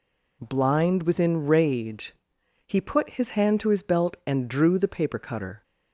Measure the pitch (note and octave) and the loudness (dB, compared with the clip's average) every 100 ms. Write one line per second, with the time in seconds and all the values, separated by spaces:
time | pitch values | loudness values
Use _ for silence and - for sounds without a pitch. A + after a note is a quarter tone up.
0 | _ _ _ _ A#2 C3 C3 D3 E3+ F#3 | _ _ _ _ -6 0 2 2 2 0
1 | E3 E3 E3+ E3 C#3+ D#3 D#3+ B2+ A2 A2 | 0 0 2 0 4 4 4 0 -4 -10
2 | - _ _ _ _ _ _ G3 F#3+ D4 | -14 _ _ _ _ _ _ -2 0 -2
3 | D4+ - A#3+ G#3 G#3 G#3+ G#3+ G3+ - E3+ | -2 -6 -4 0 2 2 0 -2 0 0
4 | F3 - - C#3 A#2+ C3 D#3+ F#3 F#3+ - | 0 -4 -4 -2 -2 2 2 4 -2 -2
5 | D3+ A2+ - A2+ F#2+ G2+ _ _ _ | -4 -4 -6 -8 -8 -12 _ _ _